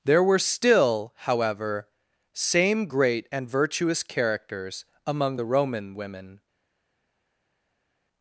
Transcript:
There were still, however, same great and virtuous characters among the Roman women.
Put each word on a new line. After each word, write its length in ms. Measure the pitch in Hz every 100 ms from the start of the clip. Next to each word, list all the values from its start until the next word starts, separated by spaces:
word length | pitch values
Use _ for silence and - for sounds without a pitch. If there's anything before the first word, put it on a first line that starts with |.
There 200 | 135 160
were 160 | 185 190
still, 720 | - - 247 220 131 110 110
however, 720 | _ - 123 113 104 107 104 - _ _ _ _
same 540 | - - 175 190 220 190
great 420 | 135 131 117 -
and 180 | 139 123
virtuous 540 | 131 151 - 170 165
characters 840 | - - 117 107 _ 101 95 - - _ -
among 320 | 147 139
the 100 | 131
Roman 500 | 113 135 139 113 101
women. 460 | 98 101 95 95 98 _ _ _ _ _ _ _ _ _ _ _ _ _ _ _ _ _ _